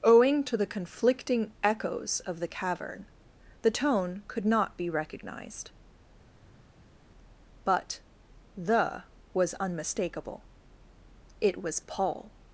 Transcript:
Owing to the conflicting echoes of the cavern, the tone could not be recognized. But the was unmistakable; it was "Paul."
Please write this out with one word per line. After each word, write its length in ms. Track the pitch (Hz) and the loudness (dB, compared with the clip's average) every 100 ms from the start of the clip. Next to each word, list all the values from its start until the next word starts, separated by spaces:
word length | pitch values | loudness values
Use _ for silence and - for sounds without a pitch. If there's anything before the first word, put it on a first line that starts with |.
Owing 400 | 226 233 254 294 | 10 8 8 4
to 120 | 277 214 | 0 -2
the 80 | |
conflicting 880 | 202 208 175 - 233 262 - 240 214 - | -2 -2 -8 2 2 2 0 0 0 0
echoes 600 | 208 220 190 - - - | 0 2 -2 -4 -4 -4
of 180 | - 170 | -4 -6
the 80 | 170 | -8
cavern, 580 | - 185 180 - 196 196 - - - - - | -4 -4 -4 -6 -10 -16 -20 -20 -20 -20 0
the 80 | - | 0
tone 540 | - 285 220 180 185 - | 2 2 2 0 -6 -8
could 180 | - | -2
not 300 | 202 226 - | 2 2 0
be 140 | - 175 | -2 -2
recognized. 800 | 156 151 - 95 65 - - - - - - - - - - - - - - - - - - - - - - | -2 -4 -10 -12 -12 -12 -14 -14 -18 -20 -20 -20 -20 -20 -20 -20 -20 -20 -20 -20 -20 -20 -20 -20 -20 -20 -6
But 380 | - 185 - - - - - - - - | 0 0 0 -14 -14 -20 -20 -20 -18 -8
the 480 | 170 226 165 - - - - | 0 2 0 -4 -16 -20 -6
was 220 | 185 180 | 0 0
unmistakable; 920 | - 190 170 151 - 175 160 - - - - - - - - - - - - | 0 -4 -4 -4 -4 -4 -6 -10 -14 -18 -20 -20 -20 -20 -20 -20 -20 -20 0
it 200 | 208 180 | 0 0
was 200 | 175 - | -4 -4
"Paul." 540 | - - 185 - - - - | -6 -2 -2 -2 -12 -20 -20